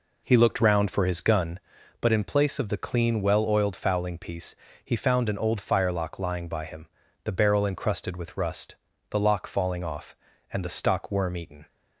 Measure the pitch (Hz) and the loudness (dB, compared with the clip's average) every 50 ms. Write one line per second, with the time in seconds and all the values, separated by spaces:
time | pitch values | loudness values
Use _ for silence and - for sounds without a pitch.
0 | _ _ _ _ _ - 127 117 117 117 - - 113 107 104 104 104 101 - - | _ _ _ _ _ 4 6 6 6 4 4 4 4 4 6 4 2 2 2 0
1 | 92 92 87 - - - 110 98 85 82 87 - _ _ _ - - - _ _ | 2 2 2 2 2 4 2 2 2 -2 -6 -10 _ _ _ -20 -20 -20 _ _
2 | - 117 110 107 101 - - 143 147 143 - - 117 101 104 - - - - 120 | 0 2 2 2 0 0 0 0 2 2 0 -2 0 -2 -4 -4 -4 -2 0 0
3 | 117 117 117 110 95 101 101 107 110 95 104 107 104 101 92 - - 101 92 90 | 2 2 0 0 2 2 2 2 2 2 2 2 2 0 -2 -2 -2 0 0 0
4 | 90 90 87 82 - - 85 82 - - - _ - - - - _ - 117 - | -2 -4 -8 -8 -8 -8 -8 -6 -6 -8 -8 _ -20 -20 -20 -20 _ -4 -4 -2
5 | - 131 127 127 120 110 101 98 107 110 113 104 - - 110 98 95 90 87 87 | 0 0 2 2 0 0 -2 0 0 0 -2 -2 -2 0 0 2 2 2 0 -2
6 | 80 80 - - 95 90 90 87 87 85 85 80 78 78 82 80 80 _ _ _ | -4 -4 -6 -4 -4 -4 -2 -4 -4 -6 -6 -6 -6 -8 -12 -14 -14 _ _ _
7 | _ _ _ _ _ 107 92 87 107 104 104 104 101 101 95 - - 107 101 - | _ _ _ _ _ -6 0 2 2 4 4 2 2 0 -2 -2 -2 -2 -2 0
8 | - 95 90 87 87 - - - 90 82 80 - - - - _ _ _ _ _ | -4 -6 -6 -6 -8 -8 -4 -4 -4 -2 -2 -6 -8 -8 -12 _ _ _ _ _
9 | _ _ - 104 104 104 104 101 - - - 98 92 92 90 90 90 82 76 76 | _ _ -2 0 2 2 2 0 -2 -4 -2 -2 0 0 -2 -2 -4 -4 -6 -6
10 | - - - _ _ _ _ _ _ _ - 104 87 87 - - - 117 95 87 | -10 -14 -20 _ _ _ _ _ _ _ -6 -4 -2 0 -2 0 2 2 0 0
11 | - - 101 98 95 90 90 87 85 73 73 73 78 _ _ _ _ _ _ _ | -2 -4 -2 -2 0 0 -2 -6 -8 -8 -14 -20 -20 _ _ _ _ _ _ _